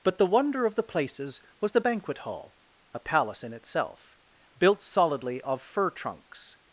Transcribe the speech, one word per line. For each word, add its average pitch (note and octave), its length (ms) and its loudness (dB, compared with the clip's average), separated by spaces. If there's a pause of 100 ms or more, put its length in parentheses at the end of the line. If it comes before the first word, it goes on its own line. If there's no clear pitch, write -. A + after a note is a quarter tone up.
But A3+ 140 2
the G3+ 80 6
wonder C4 400 2
of G#3 100 0
the A3 80 0
places C#3+ 580 -4 (180)
was G#3 140 -2
the A#3 80 4
banquet A3 400 -2
hall, - 400 -12 (340)
a A#2+ 60 -8
palace C3 440 0
in A#2 100 -10
itself, - 640 -6 (420)
built G3 220 6
solidly C3 600 0
of C3+ 200 -4
fir F#3+ 300 -2
trunks. - 680 -10 (140)